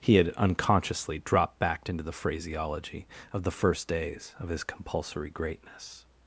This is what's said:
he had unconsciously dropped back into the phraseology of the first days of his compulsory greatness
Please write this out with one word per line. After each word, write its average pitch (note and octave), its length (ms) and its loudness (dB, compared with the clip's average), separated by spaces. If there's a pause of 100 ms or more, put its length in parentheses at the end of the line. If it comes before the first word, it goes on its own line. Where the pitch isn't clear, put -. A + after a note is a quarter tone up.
he A2+ 140 6
had F2 140 8
unconsciously F2+ 880 2
dropped - 420 2
back E2 300 0
into E2 140 -4
the D#2+ 100 -6
phraseology D#2 920 -6 (280)
of G2 100 -4
the F2+ 80 0
first - 380 2
days - 500 -4
of - 100 -8
his E2 140 -4
compulsory - 720 -6
greatness - 760 -8 (200)